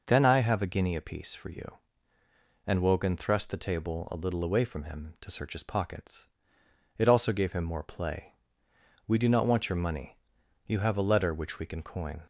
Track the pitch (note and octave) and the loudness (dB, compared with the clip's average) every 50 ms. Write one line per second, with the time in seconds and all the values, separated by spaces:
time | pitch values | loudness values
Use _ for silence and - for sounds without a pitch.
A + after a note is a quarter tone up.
0 | _ - A#2+ C3+ C#3+ C3+ B2+ C3+ A#2+ A2+ A2+ G2 G#2 F2+ - G2 F#2 F2+ E2+ D#2+ | _ 4 4 6 6 6 6 6 4 4 2 2 0 -2 0 0 0 2 0 -2
1 | - - E2 D#2 - - - - - - E2 - - - - _ _ _ _ _ | -4 -8 -12 -10 -8 -10 -12 -10 -12 -12 -12 -10 -12 -12 -14 _ _ _ _ _
2 | _ _ _ _ _ _ _ _ _ _ _ _ _ G#2 G2+ F#2 F2+ F#2 F#2+ F2+ | _ _ _ _ _ _ _ _ _ _ _ _ _ 0 0 4 4 4 4 4
3 | - F#2+ F2+ - - - G#2 G2+ - - - F2 - - F2+ E2 D#2+ E2+ E2 E2 | 2 -2 -2 -2 0 0 0 0 0 -4 -8 -6 -4 -4 -4 -2 -2 -4 -4 -4
4 | E2+ - - E2+ E2+ F2+ F2+ E2+ E2+ E2+ F#2+ A#2 B2 - - D2+ D2 D#2 D2+ D2+ | -6 -8 -8 -4 -4 -2 -2 -2 -2 0 2 0 0 0 -4 -10 -8 -8 -10 -10
5 | D2+ D#2+ E2 _ - - - - - D2+ - E2 - - - G#2 F2 - - - | -12 -12 -14 _ -10 -10 -8 -8 -8 -10 -10 -12 -12 -4 -4 -4 -4 -4 -8 -14
6 | - - - - - _ _ _ _ _ _ _ _ _ _ _ _ _ _ - | -12 -14 -16 -16 -18 _ _ _ _ _ _ _ _ _ _ _ _ _ _ 2
7 | A2 A#2 B2 A#2 - - G#2 G2+ G2 F2+ - F2+ E2+ E2 E2 D#2 - - - - | 6 6 6 6 4 0 0 0 0 0 0 -4 -4 -2 -4 -6 -8 -10 -8 -4
8 | F2 D#2 D#2 - - - _ _ _ _ _ _ _ _ _ _ _ _ _ _ | -4 -4 -4 -6 -10 -16 _ _ _ _ _ _ _ _ _ _ _ _ _ _
9 | _ - A2 A2+ A#2+ A#2 A#2+ A#2 A2+ A#2+ A#2+ A2+ - - F#2 F2 F2 E2+ D#2+ C#2+ | _ 0 2 2 4 4 4 4 4 4 2 2 2 -2 -2 -2 0 -2 -4 -6
10 | B1+ - - _ _ _ _ _ _ _ _ _ _ - A2 F#2+ G2 A2 G2+ G#2 | -8 -12 -18 _ _ _ _ _ _ _ _ _ _ -4 -2 0 0 0 0 0
11 | G2 G2+ G#2+ G#2 F#2 F2 D#2+ D#2 D#2+ - - - - - - E2 - - - F2+ | 2 4 4 4 4 0 -2 -2 -6 -8 -6 -10 -10 -8 -8 -10 -10 -8 -8 -6
12 | E2 D2 D2 D#2 D#2+ | -6 -6 -8 -10 -12